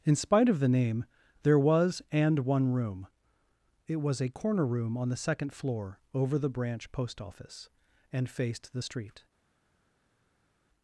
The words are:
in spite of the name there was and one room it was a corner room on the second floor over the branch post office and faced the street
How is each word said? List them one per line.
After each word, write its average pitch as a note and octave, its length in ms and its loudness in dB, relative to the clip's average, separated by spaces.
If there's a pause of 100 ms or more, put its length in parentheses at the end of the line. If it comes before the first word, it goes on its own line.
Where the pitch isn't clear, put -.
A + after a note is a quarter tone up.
in D3+ 120 6
spite A3+ 340 4
of F3+ 100 2
the C3+ 80 2
name B2 380 2 (380)
there D3 160 6
was D#3+ 420 2 (100)
and D3+ 280 2
one C3 320 2
room G#2 360 -2 (800)
it D#3+ 100 -4
was C#3+ 240 -2
a B2+ 80 0
corner G#3 360 0
room A#2 320 -2
on B2 120 -2
the B2+ 80 -2
second D3 360 -4
floor G#2+ 460 -6 (140)
over C3+ 240 0
the C#3+ 120 0
branch A#2+ 420 -4
post B2 300 -6
office - 480 -16 (440)
and B2+ 160 -2
faced - 440 -6
the B2 100 -6
street - 440 -10 (1600)